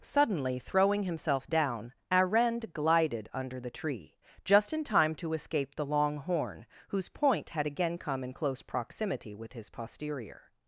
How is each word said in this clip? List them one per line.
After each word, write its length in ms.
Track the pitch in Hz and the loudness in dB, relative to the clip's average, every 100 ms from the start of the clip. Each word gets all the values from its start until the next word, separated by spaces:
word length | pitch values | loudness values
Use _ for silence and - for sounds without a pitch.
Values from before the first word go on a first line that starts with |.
Suddenly 560 | - 285 277 175 131 127 | 2 2 4 2 0 -2
throwing 460 | - 190 196 202 | 0 2 4 2
himself 420 | 185 165 - 139 | 0 -2 0 0
down, 480 | - 160 143 117 117 _ _ | 2 0 2 -2 -8 _ _
Arend 640 | 185 185 220 240 233 202 | 2 4 2 2 -2 -6
glided 560 | - 151 165 160 117 107 | 0 4 4 4 -2 -4
under 260 | 127 131 127 | -6 -4 -6
the 100 | 120 | -8
tree, 480 | - 156 117 76 _ _ - | -4 -4 -4 -8 _ _ -12
just 300 | - 202 208 | 4 4 6
in 100 | 311 | -4
time 300 | 302 208 156 | 2 4 4
to 180 | 156 160 | 0 -2
escape 420 | 160 - 151 139 | -4 -2 -2 -2
the 100 | - | -4
long 320 | 143 147 147 147 | -2 2 0 -2
horn, 480 | 147 170 117 82 107 - - | -2 -2 -2 -6 -16 -20 -6
whose 200 | 196 185 | -4 -4
point 420 | - 285 175 - | 0 2 2 -2
had 180 | 160 151 | -4 -2
again 320 | 143 170 170 | 0 -2 -2
come 240 | - 135 | -4 -4
in 100 | 127 | -4
close 320 | 127 147 131 | -2 -2 -2
proximity 720 | - 127 117 - 208 135 113 | -4 -4 -4 -4 -4 -4 -6
with 180 | 101 113 | -10 -10
his 160 | 123 107 | -8 -10
posterior. 840 | - 113 - 151 143 101 - _ _ | -8 -8 -6 -6 -6 -8 -14 _ _